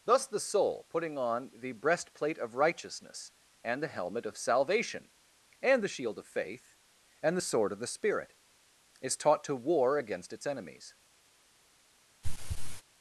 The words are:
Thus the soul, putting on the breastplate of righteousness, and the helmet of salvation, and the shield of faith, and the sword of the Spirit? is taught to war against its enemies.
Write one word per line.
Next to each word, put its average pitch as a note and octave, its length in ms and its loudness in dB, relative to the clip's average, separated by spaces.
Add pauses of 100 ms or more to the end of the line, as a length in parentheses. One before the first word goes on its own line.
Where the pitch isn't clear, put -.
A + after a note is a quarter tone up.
Thus B3+ 220 4
the G#3 120 -4
soul, D3 500 0
putting E3 280 -4
on B2 360 -2
the B2 200 -10
breastplate D3 640 -2
of A2+ 180 -6
righteousness, - 760 -2 (320)
and B2 200 -2
the D#3 40 -4
helmet G#2+ 380 -6
of G#2+ 120 -6
salvation, D#3 760 0 (500)
and B3 220 4
the G3 40 -2
shield A#2 300 -4
of - 80 -14
faith, - 520 -6 (440)
and E3 160 2
the F3+ 60 0
sword G#2+ 320 2
of G2 60 -8
the A#2 80 -6
Spirit? B2+ 480 -2 (640)
is C3 160 -4
taught D3+ 300 4
to C#3+ 100 -2
war C3+ 440 2
against G2+ 340 -6
its A2+ 140 -12
enemies. G#2+ 500 -8 (2000)